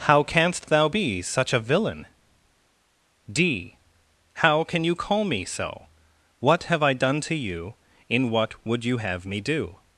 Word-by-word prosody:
How 145 0 +7
canst 165 +2 +1
thou 155 -1 +5
be 155 - -1
such 130 +9 -1
a 130 - +4
villain? 110 - -1 1.2
D. 135 - 0 0.6
How 160 -1 +4
can 165 0 -2
you 170 +1 +2
call 210 +4 -1
me 145 - -2
so? - - -7 0.5
What 155 +7 +4
have 170 -2 +2
I 145 -2 +5
done 130 +3 +1
to 165 - -2
you, 90 - -7 0.3
in 120 0 +1
what 110 -1 0
would 120 +1 -3
you 125 0 -1
have 90 -4 -5
me 100 +2 -5
do? 105 - -4
130 Hz, 160 wpm, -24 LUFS, 110-160 Hz, 1.2 s, How